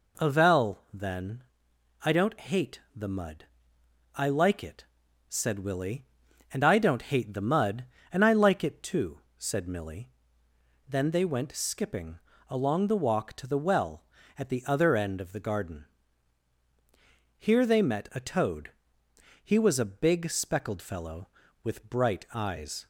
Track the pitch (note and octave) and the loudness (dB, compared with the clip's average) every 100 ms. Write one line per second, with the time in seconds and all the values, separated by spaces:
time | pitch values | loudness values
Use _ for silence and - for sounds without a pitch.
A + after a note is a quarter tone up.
0 | _ - D#3 C#3+ E3+ D#3+ A2 F#2+ _ G2 | _ -4 0 4 6 6 2 -4 _ -8
1 | G2 F#2 F#2 A#2+ _ _ _ _ _ _ | -6 -4 -6 -10 _ _ _ _ _ _
2 | D#3 D#3+ G#3 - - F#3+ C#3+ - _ - | 0 2 0 -4 -4 -2 -2 -10 _ -10
3 | G2+ F#2+ E2 D#2+ - _ _ _ _ _ | -6 -6 -8 -12 -20 _ _ _ _ _
4 | _ - C#3+ C#3+ F#3 G3+ - - - _ | _ -4 -2 2 2 2 -8 -16 -20 _
5 | _ _ _ - A#2+ G2+ G2 F#2 F#2 C3 | _ _ _ -4 -2 -2 -4 -4 -4 -8
6 | _ _ _ _ _ - D3 G#3 G#3+ A#2+ | _ _ _ _ _ 2 4 6 4 0
7 | - C#3 G#2+ G2+ G#2 D#3 A2+ A#2+ - _ | 0 -2 -2 -4 0 2 0 -2 -12 _
8 | _ F3+ A3 A3 G#3 F#3 D#3 - - E3+ | _ 2 4 6 6 4 -2 -6 -4 -2
9 | F2+ - _ _ - G#2 F2+ F2+ D#2+ D#2+ | -2 -6 _ _ -6 -4 -4 -8 -8 -12
10 | B2 _ _ _ _ _ _ _ - C3+ | -14 _ _ _ _ _ _ _ -6 -2
11 | C#3+ E3+ F#3 B2 B2+ - - - G#3+ G2+ | 0 0 0 -2 -4 -6 -8 -6 -6 -6
12 | D#2+ E2 _ _ _ C3+ C#3 E3 G3+ G#3+ | -8 -14 _ _ _ -2 0 0 0 0
13 | C3+ A2 - - B2+ C#3+ D#3+ F3+ F2 D2+ | 2 0 -2 -16 -4 -2 2 0 0 -8
14 | _ _ - - C3 B2+ C3+ C#3+ E3+ A2+ | _ _ -20 -12 -6 -4 -2 2 4 4
15 | G2+ F#2+ F#2 G2+ A2 G#2+ F2 D2+ C2+ _ | 0 -4 -8 -8 -4 -4 -4 -10 -16 _
16 | _ _ _ _ _ _ _ _ _ _ | _ _ _ _ _ _ _ _ _ _
17 | _ _ _ _ - A#3 A#3+ A3+ F3 G#2 | _ _ _ _ 2 4 6 4 4 0
18 | - C3 - F#3 B2 D2+ D2 _ _ _ | -6 -10 -4 -2 0 -2 -12 _ _ _
19 | _ _ - _ - G#3+ A3 B2+ G#2 G2 | _ _ -20 _ 0 4 4 2 -4 0
20 | D#3+ F3 E3 - - D#3 - F#2+ - F#2 | 0 2 -2 -6 -2 -4 -4 -10 -8 -8
21 | E2 D#2+ F#2+ _ _ _ A#2 - - B2 | -8 -10 -14 _ _ _ -8 -8 -6 0
22 | B2 F#2 - A2+ G#2 D#2+ D2 - | 0 0 -8 -6 -6 -6 -10 -12